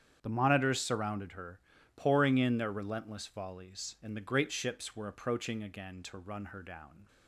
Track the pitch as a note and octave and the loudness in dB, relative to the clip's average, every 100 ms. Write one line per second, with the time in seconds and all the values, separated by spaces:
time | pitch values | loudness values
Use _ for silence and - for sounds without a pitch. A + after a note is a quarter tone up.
0 | _ _ A2 A2+ C3 C#3+ C3 B2+ - A2+ | _ _ -4 4 6 6 6 2 0 0
1 | G#2+ G#2 F#2+ F#2+ F2 F#2 _ - _ - | 0 -2 -6 -10 -12 -14 _ -20 _ 0
2 | C#3+ C#3 C#3 C3 B2+ A#2 A2 G2+ G2+ A2 | 4 6 8 6 4 2 0 -2 -4 -6
3 | A2 G#2 - - F#2+ F#2 F#2 G2 - - | -6 -10 -10 -8 -8 -10 -14 -10 -12 -10
4 | G#2+ G#2+ F#2+ C3 D3 - B2+ A#2+ - A2+ | -8 -8 2 2 2 0 -2 -4 -12 -8
5 | G#2 - B2 A#2+ - A2 G#2 F#2+ F#2+ F#2 | -10 -6 -2 -2 -2 -6 -6 -10 -12 -12
6 | F2+ G2 F2+ G#2 G2+ G2+ F2+ E2+ D2 E2 | -12 -12 -10 -10 -8 -12 -12 -14 -14 -20
7 | G#2 _ | -20 _